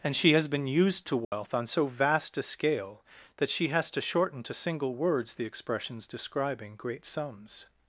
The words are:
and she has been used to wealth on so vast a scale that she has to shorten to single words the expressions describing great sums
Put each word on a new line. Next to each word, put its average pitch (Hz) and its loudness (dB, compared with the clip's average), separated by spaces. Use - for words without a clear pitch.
and 139 0
she 160 6
has 156 6
been 143 -2
used 180 2
to 135 2
wealth 104 -4
on 120 0
so 151 2
vast 139 2
a 139 -2
scale 107 -2
that 139 0
she 165 0
has 160 0
to 139 -2
shorten 151 0
to - -6
single 139 -2
words 139 0
the 117 -4
expressions 110 -6
describing 117 -6
great 123 -8
sums 113 -8